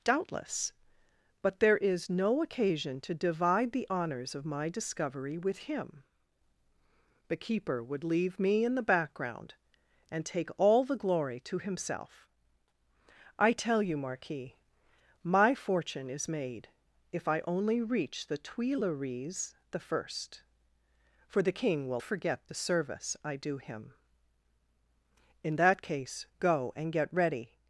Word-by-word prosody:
"Doubtless; 280 - +1 0.7
but 195 -1 +1
there 215 -2 +8
is 185 -3 +1
no 200 - +3
occasion 160 - 0
to 180 - -4
divide 175 +7 +3
the 255 -3 -2
honors 155 -9 -2
of 140 +2 -8
my 150 0 -3
discovery 150 - -4
with 195 +2 -2
him. 270 - -7 1.2
The - - -2
keeper 210 - -2
would 145 +6 -6
leave 175 +3 +1
me 205 +4 +4
in 245 +2 +1
the 255 - 0
background, 175 -8 +1 0.6
and 160 0 -4
take 170 -1 -3
all 210 +7 +8
the 280 +1 -1
glory 165 - 0
to 185 - -4
himself. 185 -2 -6 1.1
I 215 +3 +7
tell 220 0 +2
you, 175 -6 0
marquis, 130 -1 -7 0.7
my 195 +7 +7
fortune 165 - -2
is 140 +3 -4
made 130 - -6 0.4
if 175 -1 -6
I 155 +1 +3
only 200 +7 +1
reach 235 +2 -2
the 150 - -2
Tuileries 165 - -3
the - - -5
first, - - -5 0.9
for 200 - +2
the 185 -1 +2
king 175 - 0
will 125 -2 -2
forget 175 - -3
the - - -13
service 170 -4 -1
I 150 -2 -4
do 140 0 -5
him." 110 -4 -13 1.5
"In 155 -1 -1
that 185 +3 +7
case 140 -6 -5
go 160 -9 +3
and 160 +3 -4
get 155 -3 +1
ready. 165 - 0
175 Hz, 135 wpm, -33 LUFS, 145-200 Hz, 1.5 s, there